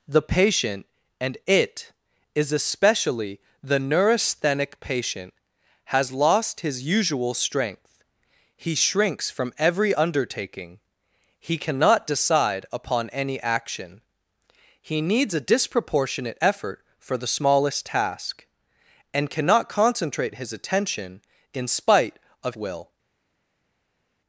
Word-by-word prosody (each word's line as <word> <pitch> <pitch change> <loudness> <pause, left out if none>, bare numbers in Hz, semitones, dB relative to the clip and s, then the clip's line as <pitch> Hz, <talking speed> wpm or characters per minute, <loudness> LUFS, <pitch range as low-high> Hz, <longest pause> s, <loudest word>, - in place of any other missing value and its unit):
The 155 +1 +4
patient 150 - +2 0.3
and 130 0 -4
it 195 - +2 0.4
is 150 -1 0
especially 145 - +2 0.2
the 140 0 +1
neurasthenic 145 - +2
patient 115 -8 -5 0.5
has 135 -1 0
lost 155 +12 +2
his 145 -6 -4
usual 150 - 0
strength, - - -3 0.5
he 165 -1 -5
shrinks 195 +2 +2
from 125 -1 -5
every 180 +6 +2
undertaking, 105 - -3 0.6
he 165 0 -3
cannot 160 +8 +3
decide 145 -3 +2
upon 115 -2 -3
any 135 0 -4
action, 115 -1 -4 0.8
he 155 0 -3
needs 215 - +1
a 155 - -1
disproportionate 140 - +1
effort 200 +3 0 0.2
for 130 - -4
the 125 0 -9
smallest 140 +2 +2
task, - - -4 0.7
and 145 +1 -1
cannot 185 +9 +3
concentrate 205 - 0
his 125 -3 -7
attention 110 - -3 0.3
in 125 -2 -5
spite 125 - +4 0.2
of - - -5
will. - - -9
145 Hz, 105 wpm, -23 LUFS, 125-185 Hz, 0.8 s, The